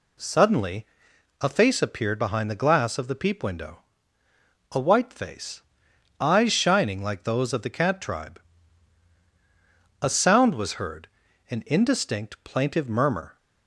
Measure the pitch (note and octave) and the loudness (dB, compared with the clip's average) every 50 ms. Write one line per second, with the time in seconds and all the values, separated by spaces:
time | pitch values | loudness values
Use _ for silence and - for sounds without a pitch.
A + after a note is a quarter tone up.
0 | _ _ _ _ - - - D#3 F#3+ G#3+ G#3+ C3 G2 F2 F#2 A2 - _ _ _ | _ _ _ _ -12 -2 4 4 4 4 4 0 0 -2 -6 -8 -10 _ _ _
1 | _ _ _ _ _ _ _ _ - C#3+ - - G#3+ C4 B3+ - D#3 - - - | _ _ _ _ _ _ _ _ -4 -2 2 4 4 4 4 0 -4 -4 -2 -4
2 | A2+ G#2 G#2+ G#2 A#2 G2+ G2 A2 A2 G#2+ G#2+ G2+ C3 D3 E3 D#3 A#2+ A2+ - - | -2 -2 -2 -2 -2 -2 -2 -2 -2 -4 -4 0 2 2 4 4 2 -2 -4 -6
3 | B2+ A#2+ C3+ - - G3 G#3 - - G#2 F2+ E2 D#2 - - - _ _ _ _ | -6 -6 -8 -4 -4 -4 -4 -2 -6 -6 -6 -6 -10 -14 -14 -20 _ _ _ _
4 | _ _ _ _ _ _ _ _ _ _ _ _ _ _ - C3+ B2+ D#3+ G3+ B3 | _ _ _ _ _ _ _ _ _ _ _ _ _ _ -4 -2 2 4 4 4
5 | B3 - - - G2 E2+ - - - - - - _ _ _ _ _ _ _ _ | 2 -2 -8 -12 -12 -12 -10 -14 -14 -14 -14 -16 _ _ _ _ _ _ _ _
6 | _ _ _ _ C#3 D3 F3 G#3 A#3+ A3+ - - - F3+ F#3 G3+ E3 G#2+ F#2+ F#2+ | _ _ _ _ 0 2 4 4 4 2 0 2 2 4 4 4 2 0 -4 -4
7 | G2 G#2 G#2 F#2+ _ A#2 A2+ B2 C3 A#2+ - A2+ - B2 - - E3 F#3 F#3+ F#3+ | -4 -6 -6 -4 _ -2 0 0 0 -2 -2 -4 -4 -6 -2 0 0 0 0 -4
8 | - - F#2 D#2 D2 - F2 - _ _ _ _ _ _ _ _ _ _ _ _ | -6 -8 -8 -8 -8 -12 -18 -20 _ _ _ _ _ _ _ _ _ _ _ _
9 | _ _ _ _ _ _ _ _ _ _ _ _ _ _ _ _ _ _ _ _ | _ _ _ _ _ _ _ _ _ _ _ _ _ _ _ _ _ _ _ _
10 | - C3 - - - F3+ G3 A#3+ C4 A#3+ D#3 A2 G2+ - - - G#2 D#2+ D#2 D#2+ | -4 -2 -2 2 4 6 6 6 6 4 2 0 -4 -6 -4 -6 -8 -8 -8 -12
11 | - _ _ _ _ _ _ _ _ _ B2 A2+ - - C#3+ F3+ A#3+ C#4+ C4 - | -18 _ _ _ _ _ _ _ _ _ -8 -8 -2 0 2 2 2 2 0 -2
12 | - - A#2 G#2 A2 - - _ _ - - C3 C3+ D3 - E3+ C#3+ B2 G#2+ A#2 | -2 -6 -6 -6 -6 -10 -16 _ _ -6 -2 -2 -2 0 -2 -4 -4 -2 0 2
13 | C3+ D3 A2+ E2 D2 - - _ _ _ _ _ _ | 2 2 0 -4 -8 -12 -20 _ _ _ _ _ _